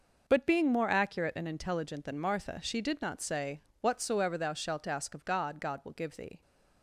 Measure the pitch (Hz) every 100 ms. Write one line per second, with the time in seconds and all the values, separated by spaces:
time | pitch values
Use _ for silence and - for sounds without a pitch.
0 | _ _ _ 269 - 330 302 240 220 196
1 | 202 - 160 - 170 156 185 170 156 147
2 | 147 143 175 202 - - - 233 220 302
3 | 180 - - 151 139 147 _ _ 226 240
4 | - 214 185 170 160 151 - 156 - 147
5 | - 147 - 185 147 147 156 139 - -
6 | 160 - - - _ _ _ _